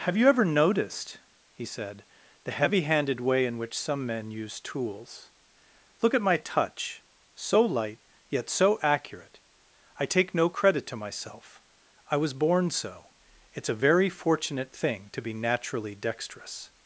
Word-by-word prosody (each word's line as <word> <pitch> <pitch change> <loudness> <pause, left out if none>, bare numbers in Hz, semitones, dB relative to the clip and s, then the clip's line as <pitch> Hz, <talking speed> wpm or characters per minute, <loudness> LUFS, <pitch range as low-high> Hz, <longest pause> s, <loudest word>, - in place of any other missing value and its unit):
"Have 180 +2 0
you 245 +4 +6
ever 265 -4 +7
noticed," 160 +2 +1 0.3
he - - -10
said, - - -9 0.4
"the - - -6
heavy 200 -3 +4
handed 145 -5 +1
way 130 +1 +2
in 120 -2 -4
which 115 0 -5
some 140 -2 -2
men 115 -3 -5
use 110 0 -8
tools? 115 -8 -8 0.7
Look 230 +3 +4
at 245 - +3
my 185 -3 +4
touch, 155 - -3 0.3
so 215 - +4
light, 115 - -1 0.3
yet - - -3
so 195 +3 +4
accurate. 145 -1 -1 0.6
I - - 0
take 185 -1 +3
no 165 -1 +4
credit 195 +2 +2
to 115 -5 -8
myself. 105 - -10 0.5
I 150 - +2
was 150 -1 0
born 170 +5 +2
so. - - -5 0.4
It's - - -6
a 120 +5 -1
very 175 +7 +6
fortunate 155 -7 -1
thing 100 -5 -3
to - - -6
be 115 -1 -7
naturally 115 -2 -3
dexterous." 115 +2 -7
145 Hz, 155 wpm, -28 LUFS, 115-180 Hz, 0.7 s, ever